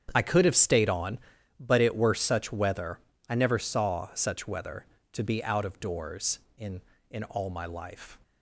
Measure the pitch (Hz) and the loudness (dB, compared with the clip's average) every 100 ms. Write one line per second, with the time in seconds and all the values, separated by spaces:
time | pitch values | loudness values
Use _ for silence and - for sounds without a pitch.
0 | - 123 - 170 175 - - 123 104 90 | 2 0 4 6 6 4 4 4 4 0
1 | 90 110 - _ _ _ 123 123 117 107 | -4 -8 -14 _ _ _ 2 4 4 4
2 | 113 101 - 113 - 104 101 92 85 85 | 2 2 0 0 0 -2 0 0 -6 -10
3 | _ _ - 120 127 120 - 120 104 87 | _ _ -4 0 2 0 0 -2 0 -2
4 | 92 - - 95 - 92 82 - - _ | -6 -4 -4 -4 -8 -8 -8 -14 -16 _
5 | _ - 110 110 - 104 101 - 101 85 | _ -6 -4 -2 -2 -2 -4 -6 -8 -6
6 | 78 85 - - _ _ 104 92 _ _ | -8 -6 -6 -6 _ _ -12 -12 _ _
7 | _ 110 107 107 95 87 85 85 87 - | _ -12 -8 -6 -6 -6 -8 -10 -12 -14
8 | - - _ _ | -20 -20 _ _